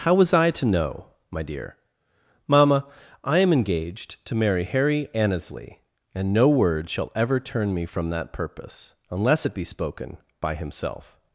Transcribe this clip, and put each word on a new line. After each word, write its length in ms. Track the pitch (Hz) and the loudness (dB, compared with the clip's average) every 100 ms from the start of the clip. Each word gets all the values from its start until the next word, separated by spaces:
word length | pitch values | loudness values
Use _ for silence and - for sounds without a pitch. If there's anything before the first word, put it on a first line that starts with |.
"How 140 | 170 | 4
was 180 | 185 180 | 4 6
I 160 | 170 165 | 4 2
to 160 | - | 0
know, 440 | 123 92 76 - - _ _ | 2 2 0 -6 -16 _ _
my 140 | 80 | -8
dear?" 340 | 76 71 50 - _ _ _ _ _ _ - | -6 -8 -10 -14 _ _ _ _ _ _ 2
"Mamma, 400 | 143 143 139 - - - - | 4 6 4 0 -20 -20 -10
I 140 | 131 160 | -2 2
am 160 | 190 | 4
engaged 720 | 151 98 82 82 98 - - | 4 2 -2 -4 -10 -16 -16
to 80 | - | -4
marry 300 | 113 110 92 | 0 2 2
Harry 480 | 87 131 147 147 147 | 0 0 0 0 -2
Annesley, 680 | 113 107 90 - 64 57 - _ _ _ | 0 0 0 -4 -12 -14 -20 _ _ _
and 180 | 92 98 | -4 0
no 160 | 104 135 | 4 6
word 400 | 143 92 80 80 | 6 4 0 -4
shall 240 | - 71 | -6 -6
ever 240 | 107 120 131 | -4 -2 -2
turn 340 | 131 120 104 | -2 -4 -2
me 140 | 90 85 | -2 -4
from 240 | 98 82 | -4 -4
that 200 | 85 69 | -4 -6
purpose, 640 | - 80 - - - - _ _ | -8 -8 -8 -16 -18 -20 _ _
unless 380 | 92 113 156 | -2 0 2
it 80 | - | 0
be 100 | - | -4
spoken 540 | 85 - 80 - - 87 _ _ | -8 -6 -6 -6 -12 -14 _ _
by 140 | 78 | -6
himself. 600 | 78 76 - 71 50 - _ _ | -4 -6 -6 -8 -8 -18 _ _